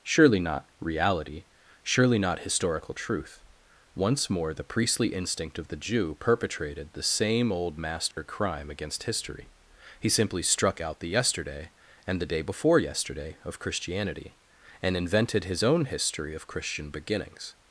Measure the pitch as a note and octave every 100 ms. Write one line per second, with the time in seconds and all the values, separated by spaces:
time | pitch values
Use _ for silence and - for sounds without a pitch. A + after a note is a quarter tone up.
0 | - - D3+ G2+ E2+ C#2+ - _ E2 D#2
1 | G2 F2+ D2+ D#2 - _ - - - -
2 | B2+ A#2 F#2 E2+ - - F2+ D#2 - -
3 | - G2 - - - - _ - _ D2+
4 | G2 C#3+ - F#2 D#2+ D2+ D#2+ - G#2+ -
5 | A#2 F#2+ F2 - D#2 - D#2+ D2+ E2 A#2
6 | E2+ D2+ - A#2 - - D2+ C#2+ D2+ -
7 | - - G#2+ A2+ A#2+ F2+ F2 D2+ D#2+ E2
8 | - - D2+ - G2+ D2+ D2 D2+ D#2 -
9 | - - - - - - _ - - -
10 | A2+ - G2+ F2+ E2 - G2+ - D#2+ D#2
11 | E2+ G#2 B2+ - D2 C#2+ E2+ _ - -
12 | - F#2 E2 D#2+ D2 - D3+ E3+ D2+ C2+
13 | - C#2 D#2 - - - F#2+ - - F#2
14 | G2 D#2 - - _ _ - - F#2 F2+
15 | F2 G#2 A#2+ G#2+ F2 F2+ A2 E3+ C#3+ -
16 | - - D2+ D#2 - - - - D2 D2
17 | D2 G#2 - - - - _